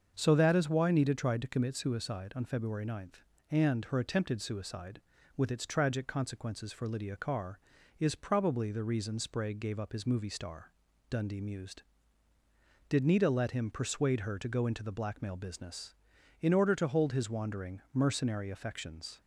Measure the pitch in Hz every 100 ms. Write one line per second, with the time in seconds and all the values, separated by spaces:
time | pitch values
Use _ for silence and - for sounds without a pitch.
0 | _ - - 151 160 175 151 160 170 165
1 | 143 135 131 117 131 131 123 135 143 117
2 | - 101 95 - 117 123 110 107 107 110
3 | 90 - _ _ _ 151 156 120 104 131
4 | 120 190 185 117 - 104 92 92 90 104
5 | _ _ _ - 131 120 - - 143 127
6 | 127 143 131 - 117 104 107 - 117 110
7 | 104 98 - 127 92 98 _ _ _ _
8 | 156 - - 202 196 120 107 107 110 117
9 | 104 110 - 120 107 104 110 104 104 110
10 | 123 123 107 - 90 80 - _ _ _
11 | _ 120 104 101 104 98 92 - _ _
12 | _ _ _ _ _ _ _ _ _ 143
13 | 135 196 180 123 120 123 113 - 123 -
14 | 139 127 101 98 123 123 120 110 107 101
15 | 107 - 104 90 95 - 90 - - _
16 | _ _ _ _ 160 185 202 190 156 156
17 | 151 131 110 113 107 104 92 95 _ 123
18 | 139 - 123 107 98 95 113 - - 80
19 | - -